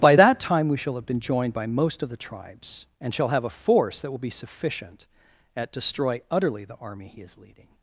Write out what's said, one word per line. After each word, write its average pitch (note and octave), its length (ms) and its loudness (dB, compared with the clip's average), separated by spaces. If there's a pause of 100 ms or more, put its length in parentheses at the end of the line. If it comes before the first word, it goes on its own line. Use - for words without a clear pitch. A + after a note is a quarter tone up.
By D3 140 10
that G3+ 260 8
time D#3 300 0
we C#3+ 80 0
shall C3 180 -6
have A#2+ 100 -10
been B2 140 -2
joined B2 340 -2
by A2 140 -6
most D3 360 -2
of C3+ 60 -6
the A#2+ 60 -10
tribes, - 720 -16 (140)
and B2 120 -6
shall C3+ 160 0
have B2+ 140 0
a A#2 60 -6
force E3 520 2
that C#3 100 -8
will C3 80 -10
be B2 100 -6
sufficient - 800 -10 (500)
at A#2+ 160 -8
destroy B2+ 480 -2 (100)
utterly D#3 320 -2
the G2 140 -18
army G2+ 320 -14
he A2 120 -20
is F2+ 160 -20
leading. G2 320 -20 (140)